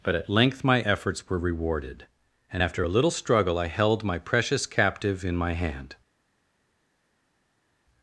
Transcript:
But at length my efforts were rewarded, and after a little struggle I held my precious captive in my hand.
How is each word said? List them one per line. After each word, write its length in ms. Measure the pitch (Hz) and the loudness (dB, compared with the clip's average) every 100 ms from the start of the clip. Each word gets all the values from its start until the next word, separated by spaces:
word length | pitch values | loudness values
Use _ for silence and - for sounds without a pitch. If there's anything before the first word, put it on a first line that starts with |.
But 120 | - | 0
at 160 | 85 85 | -2 0
length 320 | 104 131 - | 4 4 2
my 180 | 135 127 | 0 2
efforts 500 | 104 98 101 87 - | 2 0 -2 -6 -6
were 100 | 92 | -2
rewarded, 680 | 87 82 82 78 67 - - _ _ _ _ | -2 -2 -2 -4 -6 -16 -20 _ _ _ _
and 140 | 92 | -2
after 240 | 90 - | -2 0
a 60 | 85 | 0
little 220 | 101 165 | 2 2
struggle 460 | - - 113 92 85 | -2 2 2 4 0
I 100 | 87 | -2
held 360 | 82 107 110 | 0 2 2
my 160 | 101 85 | -2 -6
precious 460 | - 120 - 139 | 0 0 0 -4
captive 580 | - - 101 - 101 92 | -2 2 0 2 -4 -2
in 140 | 92 87 | -2 -2
my 160 | 85 | -2
hand. 420 | 85 85 67 67 - _ _ _ _ _ _ _ _ _ _ _ _ _ _ _ _ _ _ _ _ | -2 -4 -6 -14 -18 _ _ _ _ _ _ _ _ _ _ _ _ _ _ _ _ _ _ _ _